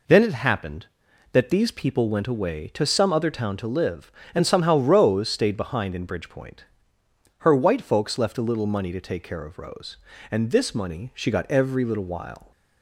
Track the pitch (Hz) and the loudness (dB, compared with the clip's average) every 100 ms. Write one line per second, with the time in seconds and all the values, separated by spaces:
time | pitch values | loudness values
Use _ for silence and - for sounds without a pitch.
0 | - 180 233 127 131 101 76 73 - _ | 8 6 6 0 0 -2 -4 -14 -16 _
1 | _ _ _ 127 123 180 226 - 139 127 | _ _ _ 2 4 0 0 -2 -4 0
2 | 113 104 107 117 90 78 76 - 151 - | 0 0 -2 -4 -4 -6 -12 -4 -2 2
3 | 196 160 165 - 110 98 113 139 139 82 | 2 2 0 -4 -6 -4 -4 -2 -2 -4
4 | - - - - 170 190 170 156 127 202 | -16 -20 -6 -2 2 2 4 2 6 6
5 | 143 95 110 - 107 98 - 123 98 90 | 6 2 -2 -2 -2 -2 -6 -4 -4 -6
6 | 87 87 - - - - - _ _ _ | -8 -10 -10 -16 -18 -20 -20 _ _ _
7 | _ _ _ _ 165 139 160 254 - 107 | _ _ _ _ 2 4 4 0 0 0
8 | 104 - 110 - 117 113 104 104 92 92 | 0 -4 -4 -2 -4 -2 -2 -2 -4 -8
9 | - 92 - 87 76 - - - - - | -8 -10 -8 -12 -10 -14 -16 -16 -18 -18
10 | - - - 113 113 214 254 120 92 80 | -20 -20 -6 -2 2 2 0 -6 -6 -8
11 | 123 - - 101 - 139 135 131 120 104 | -12 -6 -2 -2 0 0 0 -2 -2 -4
12 | 90 87 71 - - _ _ _ | -4 -8 -10 -16 -20 _ _ _